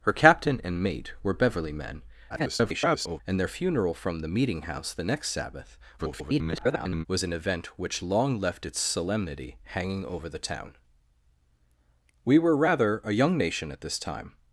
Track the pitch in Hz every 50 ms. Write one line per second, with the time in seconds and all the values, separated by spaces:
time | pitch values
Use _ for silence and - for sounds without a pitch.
0 | - 107 98 - - 156 170 - - 147 135 - - 90 87 87 92 98 80 -
1 | - - - - - 98 90 - 123 123 - 87 80 76 76 76 - - - -
2 | - - - - - - - - - - - - 117 - - - - 180 156 -
3 | - - 85 - - - 95 95 92 - - - 175 185 170 127 95 85 82 -
4 | - 95 85 82 78 80 87 113 139 139 87 78 73 85 82 - 82 - - -
5 | 85 92 135 151 - - - - 62 60 - 69 - - - - - - - -
6 | - 73 71 - 78 - 139 147 80 80 - - - 117 - - - 90 85 80
7 | 82 - 95 92 95 87 85 82 82 98 92 85 - - - - 90 85 - -
8 | 95 90 95 110 127 139 127 104 95 90 85 - - 80 - - - - - 87
9 | 85 90 104 110 98 80 71 71 65 65 - - - - - 95 90 95 95 98
10 | 92 - 90 82 80 82 78 78 - - 78 - - - - _ _ _ _ _
11 | _ _ _ _ _ _ _ _ _ _ _ _ _ _ _ _ _ _ _ _
12 | _ _ _ _ _ 117 139 160 165 170 156 139 156 175 175 139 113 104 107 110
13 | - 110 104 107 131 165 185 151 95 82 - - - 76 69 - - 76 - -
14 | - 82 76 - - - - _ _ _